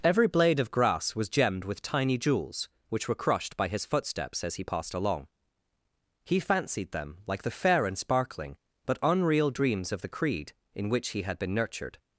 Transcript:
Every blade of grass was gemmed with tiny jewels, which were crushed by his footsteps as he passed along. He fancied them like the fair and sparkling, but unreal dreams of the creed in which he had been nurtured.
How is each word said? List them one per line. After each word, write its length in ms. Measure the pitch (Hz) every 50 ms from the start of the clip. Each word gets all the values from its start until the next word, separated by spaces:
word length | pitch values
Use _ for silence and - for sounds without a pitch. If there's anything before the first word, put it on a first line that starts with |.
| -
Every 240 | 165 180 220 240
blade 320 | 190 - 165 170 170 160 139
of 120 | 123 -
grass 440 | - 123 123 110 87 82 - - -
was 140 | 110 110 -
gemmed 340 | - 143 127 104 95 92 90
with 200 | 95 101 - -
tiny 340 | - - 139 131 131 127
jewels, 520 | 120 - 147 165 92 73 - - - - - _ _ _ _
which 180 | 110 110 -
were 60 | - 117
crushed 420 | - - 170 120 92 - - -
by 120 | - 98
his 180 | 90 101 104 -
footsteps 580 | - - 143 - - - - 73 - - - -
as 120 | 87 -
he 80 | - 92
passed 320 | - 92 82 82 - -
along. 320 | 90 98 104 90 76 71 _ _ _ _ _ _ _ _ _ _ _ _ _ _ _ _ _ _ _ _
He 140 | - 175 185
fancied 520 | - - 196 190 104 95 - 110 95 -
them 280 | - 82 73 73 78 90 101
like 160 | - 95 98
the 80 | - 120
fair 360 | - - - 185 180 160 110
and 120 | 98 95
sparkling, 580 | - - - 131 127 127 - - - 78 69 - _ _ _ _ _ _
but 120 | - 131 -
unreal 500 | - 151 175 190 180 165 156 151 151 143
dreams 400 | 123 - 139 131 110 95 92 -
of 80 | 104 92
the 80 | -
creed 460 | 95 - - 165 151 107 76 73 - _ _ _ _ _
in 140 | 95 101
which 220 | 104 117 123 - -
he 140 | - 104 90
had 140 | 98 92
been 160 | - 98 90 95
nurtured. 440 | 113 113 - - - 71 65 - _ _ _ _